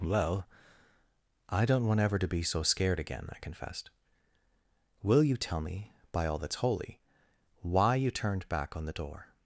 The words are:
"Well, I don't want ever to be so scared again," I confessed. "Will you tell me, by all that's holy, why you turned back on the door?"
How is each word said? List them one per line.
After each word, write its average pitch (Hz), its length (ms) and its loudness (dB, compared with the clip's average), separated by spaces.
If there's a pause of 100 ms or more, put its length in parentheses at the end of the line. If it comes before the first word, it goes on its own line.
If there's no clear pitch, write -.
"Well, 90 460 0 (1000)
I 101 160 2
don't 123 200 2
want 110 140 4
ever 104 180 2
to 92 100 0
be 85 160 -2
so 80 200 -2
scared 92 360 0
again," - 320 -8
I - 80 -12
confessed. - 520 -12 (1120)
"Will 117 200 6
you 139 140 2
tell - 240 -4
me, 85 320 -8 (180)
by 82 140 0
all 78 120 0
that's 78 180 -6
holy, - 440 -2 (640)
why 95 340 4
you 131 160 2
turned 101 380 -4
back 71 260 -4
on 80 100 -6
the 78 80 -4
door?" 73 340 -8 (180)